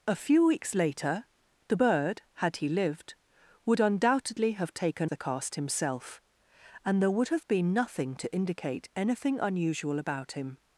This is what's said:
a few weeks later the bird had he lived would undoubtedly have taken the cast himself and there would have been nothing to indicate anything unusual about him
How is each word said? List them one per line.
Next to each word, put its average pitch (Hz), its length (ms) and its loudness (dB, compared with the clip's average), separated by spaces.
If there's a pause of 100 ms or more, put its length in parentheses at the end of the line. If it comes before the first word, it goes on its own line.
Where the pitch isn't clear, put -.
a 208 80 2
few 320 300 4
weeks - 280 2
later 165 520 0 (420)
the 208 100 2
bird 180 460 2 (140)
had 175 220 0
he 147 120 -2
lived 165 460 -2 (500)
would 226 140 4
undoubtedly 220 760 2
have 190 200 -4
taken 165 380 -2
the 151 100 -4
cast - 380 -6
himself 139 680 -4 (640)
and 196 160 2
there 196 80 4
would 220 200 0
have 330 180 -2
been 180 260 2
nothing 147 420 -2
to - 180 -8
indicate 175 640 -4
anything 240 440 -2
unusual 165 600 -2
about 143 340 -6
him 135 240 -8 (200)